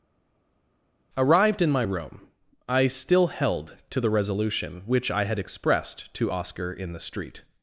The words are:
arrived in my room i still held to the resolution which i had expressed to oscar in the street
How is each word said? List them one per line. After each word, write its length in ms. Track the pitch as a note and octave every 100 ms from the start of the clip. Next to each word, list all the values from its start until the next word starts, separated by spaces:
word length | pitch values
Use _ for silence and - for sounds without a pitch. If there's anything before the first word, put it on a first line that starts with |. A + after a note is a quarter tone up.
| _ _ _ _ _ _ _ _ _ _ _
arrived 460 | - C3+ E3+ G#3+ G3+
in 100 | E3
my 120 | C#3
room 480 | A2 F#2 D2 - - _ _ _ -
i 180 | B2+ C3
still 400 | - - F3+ F3+
held 500 | - B2+ E2+ D#2+ - _
to 100 | C3+
the 100 | A2
resolution 760 | G#2+ G2+ G2+ G#2+ - D#2 F2 G2
which 240 | B2 -
i 140 | G2
had 160 | G2+ G#2
expressed 760 | - - D#3 F#2+ - - -
to 160 | - A#2
oscar 420 | F2+ F2 - F2+
in 220 | E2+ F2+
the 80 | E2+
street 400 | - G2+ D#2 - - _